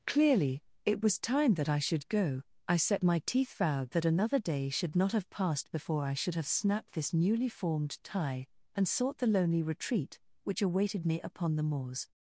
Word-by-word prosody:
Clearly, 205 - +3 0.2
it 210 0 +1
was 215 -4 +3
time 270 0 +3
that 150 -2 -1
I 145 0 +2
should 145 0 -1
go. 170 -12 0 0.3
I 175 - +4
set 195 +4 +2
my 175 -2 +4
teeth 260 +1 +1
vowed 135 -5 -1
that 170 -1 0
another 205 +12 +3
day 145 - -2
should 160 +4 -2
not 190 +2 +3
have 215 -5 -1
passed 170 -7 -2
before 155 -1 -2
I 140 0 -2
should 165 +5 -2
have 160 -3 -3
snapped 205 +5 +1
this 155 -3 -2
newly 215 +10 +2
formed 155 -9 -3
tie 135 -9 -4 0.3
and 195 -2 +2
sought 255 +9 0
the 250 - 0
lonely 175 -6 +3
retreat 160 - -3 0.2
which 200 +2 -3
awaited 195 -1 0
me 165 0 0
upon 165 -3 -3
the 155 - -1
moors. 130 -5 -3
170 Hz, 195 wpm, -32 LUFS, 150-205 Hz, 0.3 s, I